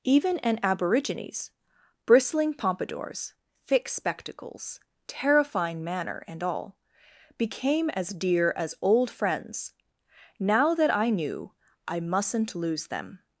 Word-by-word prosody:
Even 290 +7 +4
an 230 -1 0
aborigines, 190 +8 0 0.5
bristling 300 +6 +6
pompadours, 190 -10 -4 0.3
thick - - +2
spectacles, - - -3 0.3
terrifying 210 - +2
manner, 175 +1 -5
and 165 +1 -10
all, 180 +2 -4 0.6
became 280 +8 0
as 185 -2 -3
dear 175 -3 +2
as 165 -2 -4
old 235 +5 +4
friends, - - -3 0.7
now 225 +12 +4
that 315 -2 +3
I 215 +3 +2
knew 170 -10 -3 0.3
I 170 - -3
mustn't 200 +6 0
lose 165 -3 -3
them. 190 - -8
205 Hz, 110 wpm, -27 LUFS, 175-270 Hz, 0.7 s, bristling